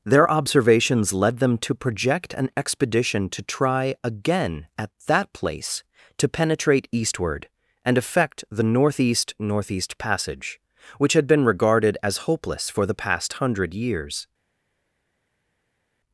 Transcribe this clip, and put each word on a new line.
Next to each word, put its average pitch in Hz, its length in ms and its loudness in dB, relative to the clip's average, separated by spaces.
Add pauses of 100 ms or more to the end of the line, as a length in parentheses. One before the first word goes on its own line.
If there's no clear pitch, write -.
Their 139 260 4
observations 120 840 4
led 101 240 2
them 123 220 2
to - 160 -4
project 127 580 -4
an 131 240 -4
expedition 113 720 -2
to - 140 -10
try 131 500 -2 (100)
again 110 640 -4 (100)
at 107 140 -8 (180)
that 151 260 0
place - 500 -8 (340)
to 143 120 0
penetrate 156 640 0
eastward, 90 560 -4 (360)
and 123 120 2
effect - 540 0
the 107 140 0
Northeast 123 760 2
Northeast 104 600 -4
Passage, 85 640 -4 (380)
which 143 160 2
had 147 140 4
been 147 180 6
regarded 110 560 4
as - 260 -4
hopeless - 420 -4
for 101 160 0
the 92 80 -4
past - 400 -4
hundred 98 380 -2
years. 95 560 -6 (1900)